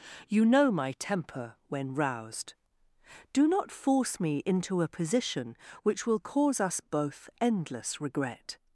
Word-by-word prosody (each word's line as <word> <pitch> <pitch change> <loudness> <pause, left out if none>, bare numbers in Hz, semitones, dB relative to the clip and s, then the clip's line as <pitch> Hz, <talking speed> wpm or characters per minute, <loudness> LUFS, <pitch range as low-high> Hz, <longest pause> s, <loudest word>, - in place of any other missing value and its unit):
You 220 +1 +5
know 270 +3 +7
my 135 - -1
temper 135 - -5
when 135 -2 -5
roused. 120 -7 -3 0.8
Do 280 +2 +6
not 385 +4 +1
force 270 -3 +1
me 155 -6 0
into 185 -1 +1
a 165 - +1
position 155 - -2 0.3
which 210 0 +1
will 220 -2 +3
cause 285 -1 +1
us 190 -4 +1
both 150 -1 -4
endless 180 - -1
regret. 140 -5 -5
170 Hz, 135 wpm, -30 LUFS, 135-230 Hz, 0.8 s, know